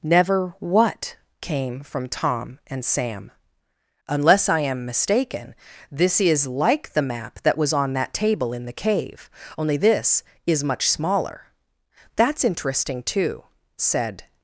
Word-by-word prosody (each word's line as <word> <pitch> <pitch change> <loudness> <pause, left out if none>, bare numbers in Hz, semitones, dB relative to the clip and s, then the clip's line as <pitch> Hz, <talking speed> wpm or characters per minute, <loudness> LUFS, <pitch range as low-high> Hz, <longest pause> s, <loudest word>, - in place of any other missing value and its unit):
"Never 180 +2 +3
what?" 215 +5 +1 0.3
came 135 -4 -5
from 135 -3 -7
Tom 120 +2 -3
and 130 -1 -8
Sam. 110 -5 -2 0.8
"Unless 150 +7 +5
I 160 - +3
am 130 -3 -3
mistaken, 200 - -1 0.4
this 180 +6 +3
is 155 -8 +3
like 150 - 0
the 150 - +2
map 120 -2 -7
that 155 - +3
was 150 -2 +2
on 140 -3 0
that 130 -1 -3
table 215 - 0
in 120 0 -7
the 120 - -9
cave, 215 - -3 0.3
only 155 -2 0
this 215 +6 +3 0.2
is 155 -4 +2
much 135 -3 +1
smaller." 185 +6 -2 0.6
"That's 295 -3 +3
interesting, 135 - -1
too," 195 +9 -2 0.3
said - - -1
145 Hz, 135 wpm, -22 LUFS, 130-185 Hz, 0.8 s, Unless